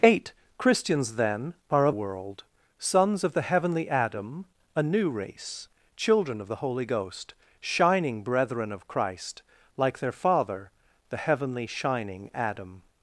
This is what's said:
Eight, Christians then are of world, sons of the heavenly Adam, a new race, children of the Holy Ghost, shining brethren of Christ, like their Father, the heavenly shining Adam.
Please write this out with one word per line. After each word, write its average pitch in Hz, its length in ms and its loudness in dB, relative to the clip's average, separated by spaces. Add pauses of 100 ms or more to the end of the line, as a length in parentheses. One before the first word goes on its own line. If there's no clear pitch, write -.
Eight, 226 300 6 (240)
Christians 147 560 2
then 113 400 0 (160)
are 143 160 4
of 143 100 4
world, 101 540 -6 (340)
sons 190 460 2
of 175 80 0
the 156 120 -2
heavenly 175 440 0
Adam, 120 560 -2 (320)
a 156 80 2
new 180 260 0
race, - 600 -10 (260)
children 156 460 2
of 98 80 -10
the 110 80 -4
Holy 127 280 -2
Ghost, 104 480 -4 (280)
shining 170 640 2
brethren 117 500 0
of - 160 -14
Christ, 98 520 -4 (360)
like 135 220 0
their 127 120 -2
Father, 107 600 0 (400)
the 120 60 -6
heavenly 131 480 -2
shining 104 680 -4
Adam. 101 500 -6 (180)